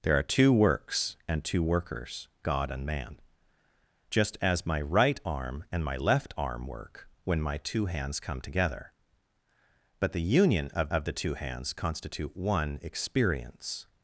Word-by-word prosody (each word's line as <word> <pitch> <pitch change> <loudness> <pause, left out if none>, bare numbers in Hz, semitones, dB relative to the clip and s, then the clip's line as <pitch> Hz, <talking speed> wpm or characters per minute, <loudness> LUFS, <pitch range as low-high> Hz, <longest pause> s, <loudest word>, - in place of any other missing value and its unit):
There 75 - +5
are 70 - +3
two 135 0 +7
works 105 -5 +4
and 80 -3 -2
two 90 +3 0
workers: 85 -7 -2
God 70 -1 -1
and 65 +2 -6
man. 75 -4 -5 0.9
Just 105 -2 +2
as 90 -2 +2
my 80 -2 -1
right 100 - +4
arm 70 -3 -5
and 85 -3 -2
my 65 -3 -3
left 65 - +2
arm 65 -3 -4
work - - -13 0.2
when 85 -4 +1
my 75 -1 -2
two 105 +5 -2
hands 70 -5 -3
come 65 - -7
together, - - -2 1.1
but - - 0
the 85 - -1
union 100 - +5
of - - -1
of - - 0
the - - -3
two - - -2
hands 65 +2 -5
constitute 80 +1 -5
one 90 -7 -1
experience. - - -2
75 Hz, 160 wpm, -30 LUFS, 70-90 Hz, 1.1 s, two